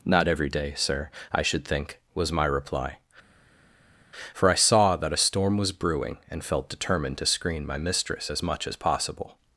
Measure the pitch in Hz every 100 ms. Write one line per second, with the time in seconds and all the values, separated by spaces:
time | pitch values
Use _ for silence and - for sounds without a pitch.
0 | - 92 82 78 71 76 71 71 - 69
1 | - - - - 78 78 - 73 71 -
2 | _ - 78 80 76 69 - 67 65 -
3 | _ - _ _ _ _ _ _ _ _
4 | _ - - - 95 87 - 110 101 85
5 | 78 76 - 98 98 101 98 90 85 76
6 | 65 - - 82 - 73 - - - 90
7 | 69 69 73 - 90 80 69 69 82 90
8 | - - - 76 87 73 - - 82 76
9 | - - - - _